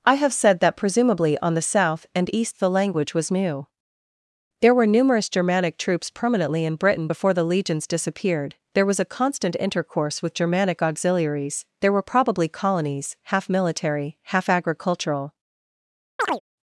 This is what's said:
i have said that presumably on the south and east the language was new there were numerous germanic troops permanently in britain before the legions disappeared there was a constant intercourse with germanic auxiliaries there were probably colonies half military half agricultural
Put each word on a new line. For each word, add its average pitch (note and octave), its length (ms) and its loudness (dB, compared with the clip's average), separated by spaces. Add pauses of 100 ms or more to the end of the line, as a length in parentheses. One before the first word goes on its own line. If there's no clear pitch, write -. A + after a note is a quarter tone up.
i C4 120 4
have C#4 180 0
said G3 280 4
that F3+ 160 2
presumably F#3+ 600 2
on E3+ 140 0
the E3 80 0
south D#3+ 540 -2
and F3+ 160 0
east A3+ 300 -4
the F#3 100 2
language F#3 440 -2
was D#3+ 180 -2
new E3+ 340 -2 (920)
there A#3+ 140 8
were A#3+ 120 4
numerous A#3 420 4
germanic F3+ 480 0
troops - 340 -2
permanently E3 540 -2
in D#3+ 120 -2
britain E3 320 0
before E3 260 0
the F3 120 2
legions F3 440 0
disappeared D#3+ 680 -4 (180)
there G3 120 4
was G3 140 0
a F#3 60 0
constant B3 520 -4
intercourse D#3+ 640 -4
with E3+ 140 -4
germanic F3 480 0
auxiliaries D#3 800 -2 (160)
there G3+ 120 2
were G3+ 100 2
probably A3 460 0
colonies D#3 680 -4 (100)
half G3 220 -4
military D#3+ 760 -2
half - 240 -2
agricultural E3 880 -2 (1300)